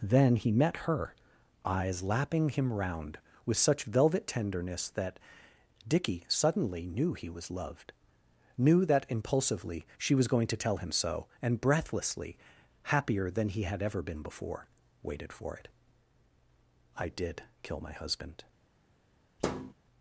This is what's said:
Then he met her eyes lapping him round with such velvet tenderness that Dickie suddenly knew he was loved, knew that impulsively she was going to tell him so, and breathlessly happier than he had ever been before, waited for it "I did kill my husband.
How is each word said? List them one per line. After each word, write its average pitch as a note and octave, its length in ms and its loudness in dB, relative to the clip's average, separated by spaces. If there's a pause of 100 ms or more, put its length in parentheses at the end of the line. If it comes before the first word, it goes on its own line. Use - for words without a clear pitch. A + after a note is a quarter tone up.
Then A#2+ 340 6
he A2+ 160 0
met C3+ 260 4
her C#3+ 360 -2 (500)
eyes F#2 380 0
lapping C#3 480 2
him C3 240 0
round E2+ 460 -4 (260)
with A#2 120 2
such - 260 2
velvet D3 420 4
tenderness F#2 640 -4
that F#2 300 -6 (680)
Dickie A2 400 0
suddenly G2+ 600 0
knew A#2+ 260 0
he - 160 -8
was E2 220 -10
loved, - 420 -8 (640)
knew E3 280 6
that C#3+ 240 4
impulsively G#2 760 -2 (120)
she - 160 0
was C3 140 6
going A#2 220 2
to A2 80 -2
tell G#2+ 200 0
him E2+ 140 -6
so, D#2 360 -2 (140)
and A#2+ 200 0
breathlessly A#2 760 -2 (460)
happier G#2 480 0
than G#2+ 180 0
he G2 140 -2
had F#2 180 -4
ever G2+ 220 -2
been D#2+ 180 -6
before, - 460 -10 (360)
waited - 300 -8
for - 240 -10
it - 120 -20 (1300)
"I F2 140 -6
did E2+ 340 -8 (200)
kill D2+ 180 -8
my D2+ 120 -12
husband. D2 520 -10 (1600)